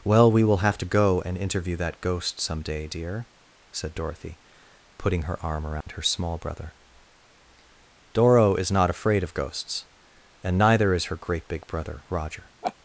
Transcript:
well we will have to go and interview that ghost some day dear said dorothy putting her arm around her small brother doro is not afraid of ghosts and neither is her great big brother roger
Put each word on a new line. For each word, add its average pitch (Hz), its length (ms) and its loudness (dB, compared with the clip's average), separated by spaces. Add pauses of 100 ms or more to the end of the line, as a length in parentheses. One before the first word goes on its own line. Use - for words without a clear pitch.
well 113 280 6
we 110 120 4
will 107 140 4
have 101 220 0
to 90 60 -4
go 95 360 2
and 90 160 -6
interview 90 380 -4
that 82 260 -6
ghost 90 400 -4
some 78 220 -4
day 78 240 -6
dear 85 400 -8 (420)
said - 240 -8
dorothy 82 460 -10 (580)
putting 90 260 -2
her 85 200 -6
arm 78 220 -4
around 76 260 -8
her - 100 -12
small 85 360 -4
brother 80 360 -10 (1400)
doro 113 420 6
is 92 160 -2
not 92 180 4
afraid 101 340 2
of 82 100 -8
ghosts - 520 -6 (560)
and 92 160 0
neither 107 360 4
is 85 120 0
her 87 100 -6
great 82 340 -6
big 80 180 -8
brother 80 420 -8
roger 78 360 -6 (380)